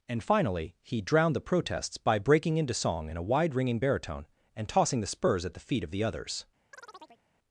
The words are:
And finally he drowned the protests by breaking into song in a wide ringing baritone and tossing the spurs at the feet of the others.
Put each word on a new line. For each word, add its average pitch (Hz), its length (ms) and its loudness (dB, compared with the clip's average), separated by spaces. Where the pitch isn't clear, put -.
And 117 160 -4
finally 107 600 0
he 117 200 -4
drowned 156 340 4
the 104 60 -2
protests - 560 -2
by 110 220 2
breaking 156 400 4
into 139 160 0
song 82 360 -2
in 80 60 -6
a 85 60 -4
wide 135 320 0
ringing 123 260 0
baritone 101 480 -2
and 110 140 -8
tossing 151 340 2
the 95 40 -2
spurs 92 380 0
at 87 100 -6
the 90 60 -14
feet 113 240 -4
of 78 60 -10
the 98 120 -4
others. 80 440 -6